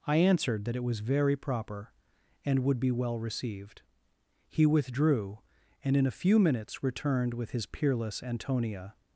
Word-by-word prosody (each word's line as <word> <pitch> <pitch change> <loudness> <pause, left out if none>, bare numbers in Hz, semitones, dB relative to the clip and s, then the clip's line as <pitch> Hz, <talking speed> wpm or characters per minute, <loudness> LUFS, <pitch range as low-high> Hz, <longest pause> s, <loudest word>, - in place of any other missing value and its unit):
I 150 +1 +3
answered 160 - +3
that 120 - -3
it 125 - -3
was 120 -3 -2
very 140 +5 +2
proper, 115 -7 -6 0.5
and 135 -2 +1
would 135 -2 +1
be 130 +1 +1
well 120 -1 -2
received. 110 -3 -6 0.7
He 155 - +4
withdrew, 135 -7 +2 0.4
and 135 0 +2
in 135 -1 +4
a 130 - -5
few 205 +5 +5
minutes 130 - +1
returned 130 -2 -1
with 120 -2 -6
his 115 -5 -3
peerless 115 -7 -2
Antonia. 115 -5 -4
125 Hz, 155 wpm, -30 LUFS, 115-140 Hz, 0.7 s, few